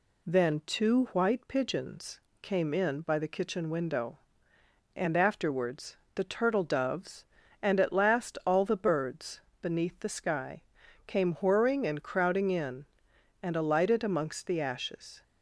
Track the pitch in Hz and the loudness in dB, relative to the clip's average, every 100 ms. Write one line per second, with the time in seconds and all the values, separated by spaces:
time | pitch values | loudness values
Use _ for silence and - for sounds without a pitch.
0 | _ _ - 185 170 151 - - 220 247 | _ _ 2 4 4 2 -4 0 2 4
1 | 247 - 185 247 - 269 262 139 131 - | 2 2 2 0 -2 -4 -2 -4 -4 -10
2 | - - _ _ - 190 160 156 175 139 | -14 -16 _ _ -4 -2 0 0 -2 -2
3 | 165 156 151 - 139 185 160 165 170 139 | -2 -2 -2 -6 -6 -4 -4 -4 -2 -2
4 | 120 139 _ _ _ _ _ _ _ - | -4 -10 _ _ _ _ _ _ _ -4
5 | 175 165 196 - 160 131 120 147 - - | 0 2 2 0 -4 -2 -4 -6 -16 -18
6 | _ - 185 - 233 214 165 139 131 151 | _ -6 -6 -2 0 0 0 0 0 -4
7 | - - _ _ _ _ 208 190 - 185 | -8 -20 _ _ _ _ 0 2 2 4
8 | 208 240 - - - 185 196 214 - 151 | 4 2 -2 -4 2 2 2 0 2 0
9 | 131 135 - - _ _ 175 165 175 - | -2 -8 -16 -16 _ _ -4 -2 -2 -4
10 | 214 - 180 147 131 - _ _ - - | -10 -6 -4 -4 -4 -12 _ _ -20 -20
11 | - 202 180 160 190 202 247 277 196 151 | -4 0 0 2 2 4 4 2 -2 -4
12 | - 185 180 190 196 180 139 127 - _ | -2 0 2 2 0 0 -2 -8 -16 _
13 | _ _ _ _ 180 165 156 151 185 233 | _ _ _ _ -4 -2 2 2 4 2
14 | 226 170 156 - - 170 139 127 - - | 2 -2 -2 -6 -4 -2 -2 -4 -8 -12
15 | - - _ _ | -18 -20 _ _